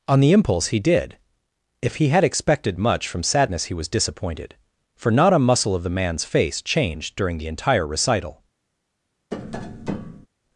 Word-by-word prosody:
On 135 -2 +4
the 140 +3 +6
impulse 210 +2 +3
he 110 - -1
did. 100 - 0 0.6
If - - -3
he - - +1
had - - +4
expected - - 0
much - - 0
from 85 - -7
Sadness 90 - +1
he 90 - -8
was 80 -3 -6
disappointed, - - -4 0.4
for 120 - -2
not 185 - +5
a 175 - +5
muscle 125 -6 +3
of 90 -2 -3
the 95 - -5
man's 90 -3 -3
face - - -1
changed 80 -1 -2
during 90 -5 -3
the 80 0 -9
entire 80 -1 0
recital. 75 0 -1
95 Hz, 160 wpm, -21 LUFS, 80-130 Hz, 0.6 s, the